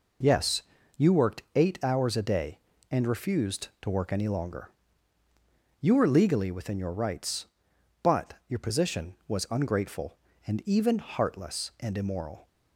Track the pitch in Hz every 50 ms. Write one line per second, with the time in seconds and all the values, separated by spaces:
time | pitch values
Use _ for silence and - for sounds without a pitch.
0 | _ _ _ _ 127 143 131 80 - - - - - _ _ _ _ _ _ -
1 | 139 170 190 160 123 107 - - _ _ _ 156 160 190 185 - - 131 131 135
2 | 127 120 104 113 104 - 101 87 73 73 - _ _ _ _ _ _ _ 127 127
3 | 120 117 120 - - 196 196 165 110 98 95 - - - _ _ - 104 95 95
4 | 90 - 98 101 104 107 101 87 85 87 80 73 - - _ _ _ _ _ _
5 | _ _ _ _ _ _ _ _ _ _ _ _ _ _ _ _ - 170 240 277
6 | 254 156 127 120 214 202 151 107 95 92 90 92 - - 104 95 92 87 87 101
7 | 117 107 87 - - - - - - _ _ _ _ _ _ _ _ _ _ _
8 | - 170 156 101 - - - - _ _ 123 117 - 113 110 143 180 175 - -
9 | 82 87 92 _ _ - 110 95 - - 113 131 143 120 107 101 101 - - -
10 | 73 - _ _ _ _ _ _ _ - 107 208 - 208 196 214 214 240 240 208
11 | - - - - 113 - - 98 92 - - - - - _ - 120 113 95 104
12 | 98 98 95 92 80 76 80 - - _ _ _ _ _ _